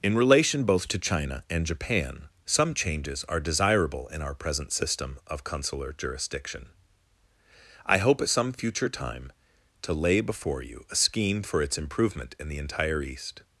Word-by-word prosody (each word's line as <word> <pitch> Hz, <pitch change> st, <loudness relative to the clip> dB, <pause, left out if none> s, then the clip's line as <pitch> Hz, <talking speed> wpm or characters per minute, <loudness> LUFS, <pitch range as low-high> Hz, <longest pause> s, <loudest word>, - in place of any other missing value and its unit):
In 100 Hz, +3 st, +3 dB
relation 135 Hz, +3 st, +7 dB
both 95 Hz, -5 st, +3 dB
to 105 Hz, -, -1 dB
China 75 Hz, -7 st, -2 dB
and 85 Hz, 0 st, -1 dB
Japan 80 Hz, -2 st, -2 dB, 0.2 s
some 150 Hz, -, +3 dB
changes 75 Hz, -, -2 dB
are 85 Hz, -, -2 dB
desirable 95 Hz, +7 st, +2 dB
in 80 Hz, -, -9 dB
our 70 Hz, -1 st, -6 dB
present 75 Hz, +1 st, -4 dB
system 65 Hz, +2 st, -1 dB
of -, -, -8 dB
consular -, -, -5 dB
jurisdiction. -, -, -6 dB, 1.2 s
I 95 Hz, -, +6 dB
hope 135 Hz, +6 st, +5 dB
at -, -, 0 dB
some 120 Hz, +1 st, +3 dB
future 115 Hz, -4 st, -2 dB
time 60 Hz, +2 st, -8 dB, 0.5 s
to -, -, -2 dB
lay 85 Hz, +6 st, +3 dB
before 105 Hz, -, -5 dB
you -, -, -16 dB
a -, -, -9 dB
scheme 105 Hz, -1 st, +3 dB
for 100 Hz, -, -1 dB
its 70 Hz, -2 st, 0 dB
improvement 95 Hz, +8 st, -2 dB
in 75 Hz, +1 st, -9 dB
the 75 Hz, -, -7 dB
entire 75 Hz, +1 st, -2 dB
East. 65 Hz, -1 st, -10 dB
85 Hz, 165 wpm, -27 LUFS, 75-110 Hz, 1.2 s, relation